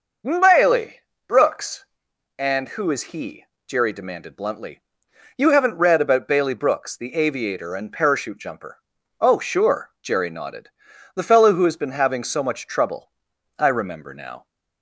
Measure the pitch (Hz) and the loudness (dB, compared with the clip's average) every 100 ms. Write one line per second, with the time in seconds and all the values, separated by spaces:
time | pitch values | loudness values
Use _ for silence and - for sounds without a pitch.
0 | _ _ 233 349 370 339 196 123 - - | _ _ -4 4 6 6 6 2 -2 -16
1 | _ _ _ 240 226 - - - _ _ | _ _ _ 4 4 0 -14 -14 _ _
2 | _ _ _ - 139 135 127 - 190 135 | _ _ _ -6 -2 -2 -4 -6 -2 -4
3 | - 165 113 - _ _ _ 131 117 98 | -6 -10 -10 -12 _ _ _ -2 0 -2
4 | 92 85 80 71 101 107 98 - _ _ | -10 -12 -14 -8 -8 -8 -12 -16 _ _
5 | _ _ - - 294 285 254 170 170 160 | _ _ -20 -2 2 2 0 0 2 2
6 | 139 131 117 143 135 117 143 104 - - | 2 0 2 0 0 -2 -2 -2 -6 -12
7 | 123 156 156 135 110 92 85 95 104 - | -8 -2 -2 -2 -6 -6 -8 -8 -10 0
8 | 151 139 - 95 90 80 - - _ _ | 0 0 -4 -12 -12 -14 -18 -20 _ _
9 | _ _ 247 175 - 180 208 - - _ | _ _ 2 2 0 0 2 0 -6 _
10 | - 104 87 80 73 58 _ _ _ - | -4 -2 -2 -8 -12 -12 _ _ _ -20
11 | - - 180 226 220 180 175 151 139 135 | -12 -10 4 6 6 4 0 0 -8 -2
12 | 135 127 120 156 131 - - - 113 82 | -2 -2 -4 -4 -4 -6 -8 -2 -2 -4
13 | _ _ _ _ _ - 147 120 98 80 | _ _ _ _ _ 0 0 0 -4 -10
14 | 69 69 65 64 _ _ _ _ | -14 -16 -14 -16 _ _ _ _